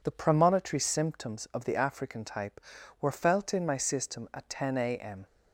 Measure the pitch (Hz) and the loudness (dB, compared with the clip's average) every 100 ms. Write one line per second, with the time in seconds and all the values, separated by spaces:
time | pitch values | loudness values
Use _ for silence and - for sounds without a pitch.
0 | - - - 156 170 190 - 143 - - | -6 0 2 8 8 6 0 -2 0 0
1 | 160 - 127 107 - 117 123 110 135 - | 0 -2 -8 -8 -8 -6 -2 0 0 -2
2 | 135 117 110 107 101 - - - - _ | -8 -8 -8 -6 -8 -10 -20 -20 -20 _
3 | 143 - 170 196 202 190 170 135 - 139 | -2 2 2 2 2 -2 0 -2 -2 -2
4 | - - 113 139 _ - 135 131 120 123 | -4 -8 -12 -14 _ -4 -2 0 0 -2
5 | 107 95 98 _ _ | -8 -12 -16 _ _